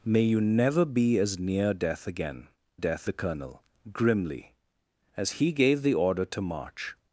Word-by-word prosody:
"May 110 0 +3
you 110 -1 +3
never 120 +10 +4
be 120 -4 +2
as 100 0 0
near 95 +3 0
death 90 - -4
again," 65 -6 -7 0.3
death - - -4
the - - -3
Colonel, 70 -6 -7 0.3
grimly, 100 - -1 0.6
as 100 -1 -1
he 150 +4 +1
gave 140 -2 +4
the 140 -1 +2
order 95 0 +1
to 100 - -6
march. 85 -5 -7
105 Hz, 160 wpm, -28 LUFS, 95-120 Hz, 0.6 s, never